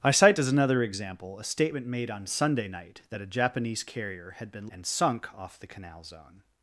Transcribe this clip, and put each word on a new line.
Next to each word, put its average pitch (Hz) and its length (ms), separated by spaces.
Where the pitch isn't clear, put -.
I 135 60
cite 196 300
as 131 100
another 131 320
example 98 560
a 110 60
statement 151 420
made 120 240
on 101 160
Sunday 135 420
night 90 340
that 107 100
a 101 60
Japanese 117 560
carrier 92 540
had 107 140
been 104 200
and 92 140
sunk 127 500
off 92 240
the - 60
Canal 85 360
Zone. 82 420